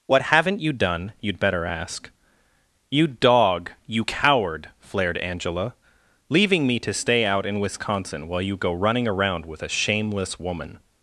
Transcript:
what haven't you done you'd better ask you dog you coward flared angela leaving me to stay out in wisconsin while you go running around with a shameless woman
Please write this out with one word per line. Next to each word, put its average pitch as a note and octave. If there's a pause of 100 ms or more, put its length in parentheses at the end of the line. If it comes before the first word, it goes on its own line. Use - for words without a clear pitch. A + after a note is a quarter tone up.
what C3
haven't E3
you D#3
done F#2
you'd G2+
better F2+
ask F2 (800)
you D3+
dog A2 (160)
you A2
coward G#2 (100)
flared F2
angela F2 (540)
leaving F3+
me B2
to G#2+
stay A#2+
out G2
in G2+
wisconsin F#2+
while F2+
you G2
go F#2
running A2
around F#2+
with D#2+
a F2
shameless G#2+
woman E2 (240)